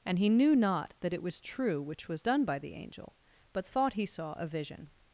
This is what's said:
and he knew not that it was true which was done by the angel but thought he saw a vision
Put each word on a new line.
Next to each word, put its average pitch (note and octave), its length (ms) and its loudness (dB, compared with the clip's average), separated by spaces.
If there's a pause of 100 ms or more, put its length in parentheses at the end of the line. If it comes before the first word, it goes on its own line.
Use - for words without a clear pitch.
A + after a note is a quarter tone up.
and F3+ 140 0
he G#3 100 4
knew C4+ 260 6
not G3 460 2
that F3 120 -2
it F3 100 -4
was F3 200 -6
true F#3+ 400 -2
which D3 280 -10
was D#3+ 140 -6
done C4+ 240 2
by C#3+ 140 -2
the C#3+ 160 -10
angel - 400 -14 (380)
but F#3+ 140 -6
thought C4 260 0
he G#3 120 -2
saw D#3+ 280 -8
a E3 140 -6
vision D3+ 420 -8 (240)